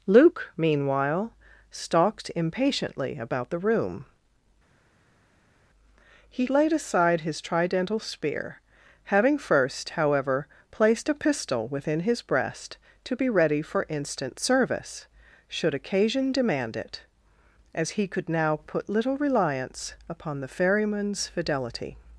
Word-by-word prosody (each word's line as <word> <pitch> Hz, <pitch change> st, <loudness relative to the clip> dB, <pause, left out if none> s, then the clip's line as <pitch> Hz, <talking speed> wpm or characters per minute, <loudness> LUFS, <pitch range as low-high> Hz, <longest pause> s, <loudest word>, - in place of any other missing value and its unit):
Luke, 255 Hz, -, +8 dB
meanwhile, 150 Hz, +5 st, +1 dB, 0.4 s
stalked 175 Hz, +5 st, +1 dB
impatiently 170 Hz, -, -1 dB
about 125 Hz, +2 st, -5 dB
the 170 Hz, -, -3 dB
room. 220 Hz, +4 st, 0 dB, 2.2 s
He 255 Hz, -1 st, -2 dB
laid 295 Hz, +4 st, +4 dB
aside 175 Hz, -, +3 dB
his 155 Hz, -2 st, -5 dB
tridental 185 Hz, +5 st, 0 dB
spear, -, -, -6 dB, 0.4 s
having 255 Hz, +9 st, +4 dB
first, 290 Hz, -, +1 dB
however, 145 Hz, -2 st, +1 dB, 0.2 s
placed 225 Hz, +5 st, +3 dB
a 300 Hz, -, +3 dB
pistol 285 Hz, -, -1 dB
within 150 Hz, +4 st, -3 dB
his 235 Hz, +6 st, 0 dB
breast -, -, -2 dB, 0.3 s
to 255 Hz, -, -3 dB
be 265 Hz, -2 st, +1 dB
ready 160 Hz, -8 st, +4 dB
for 195 Hz, +5 st, -2 dB
instant 145 Hz, -4 st, -6 dB
service, 255 Hz, 0 st, 0 dB, 0.4 s
should 165 Hz, -5 st, -1 dB
occasion 220 Hz, -, +1 dB
demand 215 Hz, -, 0 dB
it, -, -, -9 dB, 0.7 s
as 160 Hz, -1 st, -1 dB
he 205 Hz, -2 st, -1 dB
could 180 Hz, -1 st, -6 dB
now 155 Hz, -2 st, +1 dB
put -, -, -6 dB
little 230 Hz, +6 st, 0 dB
reliance 185 Hz, -, -1 dB
upon 160 Hz, -4 st, -8 dB
the 130 Hz, -1 st, -8 dB
ferryman's 205 Hz, +3 st, +1 dB
fidelity. 140 Hz, -, -4 dB
175 Hz, 115 wpm, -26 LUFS, 150-230 Hz, 2.2 s, Luke